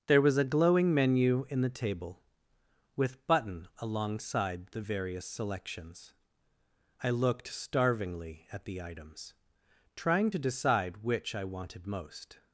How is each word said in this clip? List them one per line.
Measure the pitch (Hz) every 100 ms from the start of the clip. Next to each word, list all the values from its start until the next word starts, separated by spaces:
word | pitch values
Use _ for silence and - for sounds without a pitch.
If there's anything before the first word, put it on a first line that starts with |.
| -
There | 143
was | 143 135
a |
glowing | 139 147 170 180 180
menu | 147 131 127 127 127 -
in | 131
the | 127
table | 127 113 90 85 87 _ _ _ _ _ _ _
with | - 131 - -
button | 165 110 87 92 -
alongside | 117 110 107 107 - 123 95 90 95
the | 113
various | 104 101 92 90 -
selections. | - 104 95 - - 82 85 - _ _ _ _ _ _ _ _ _
I | 127
looked | 120 127 120 -
starvingly | - - 139 127 117 92 85 82 80 _
at | 101
the | - 90
items, | 85 80 78 80 - _ _ _ _ _ _
trying | - 170 180 214
to | 175
decide | 131 127 139 113 92 98
which | 110 113 -
I | 107
wanted | 95 92 92 92 90
most. | 101 78 - - - _